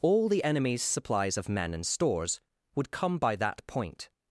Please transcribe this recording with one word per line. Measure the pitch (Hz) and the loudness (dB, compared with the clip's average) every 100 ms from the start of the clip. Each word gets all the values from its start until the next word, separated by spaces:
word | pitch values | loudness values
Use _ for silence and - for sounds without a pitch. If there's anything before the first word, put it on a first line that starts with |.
All | 160 214 220 | 4 4 4
the | 202 | 2
enemy's | 151 147 131 120 | 2 2 2 0
supplies | - - - 107 98 98 | -2 -4 0 0 2 -2
of | 95 | -2
men | 101 85 | -2 -2
and | 82 | -4
stores | 82 - 160 87 82 - _ _ _ | -4 0 2 2 -2 -6 _ _ _
would | - 135 | -6 -4
come | - 180 175 | -2 -2 2
by | 123 | 0
that | 104 107 - - | 2 -2 -4 -8
point. | 135 92 - - _ _ | -6 -6 -8 -18 _ _